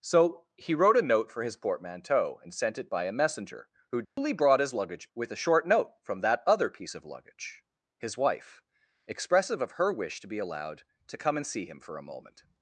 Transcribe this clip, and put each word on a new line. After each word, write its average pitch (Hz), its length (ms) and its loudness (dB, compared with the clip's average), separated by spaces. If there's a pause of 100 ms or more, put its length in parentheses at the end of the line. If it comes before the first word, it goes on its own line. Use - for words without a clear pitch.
So 170 460 4 (100)
he - 180 -2
wrote 202 220 6
a 226 60 4
note 113 260 4
for 113 140 -6
his 117 120 -4
portmanteau, 90 880 -2
and 87 100 -16
sent 117 260 -2
it 120 100 -10
by 90 160 -2
a 95 80 -4
messenger, 131 560 -4 (220)
who 123 100 -2
duly 277 320 -4
brought 139 260 6
his 135 140 0
luggage 95 420 -6
with 117 160 -6
a 104 60 -8
short 165 300 2
note 208 260 2 (100)
from 92 180 -6
that 110 260 2
other 185 220 4
piece - 260 -12
of 78 100 -14
luggage, - 580 -16 (360)
his 113 180 -8
wife, 123 460 -2 (440)
expressive 185 540 0
of 120 120 -2
her 190 180 0
wish 98 300 -6
to - 60 -18
be 104 120 -6
allowed 78 440 -8 (240)
to - 100 -12
come 151 200 0
and 147 80 -6
see 98 200 -6
him 76 160 -16
for 80 160 -12
a 71 60 -12
moment. 69 420 -18 (160)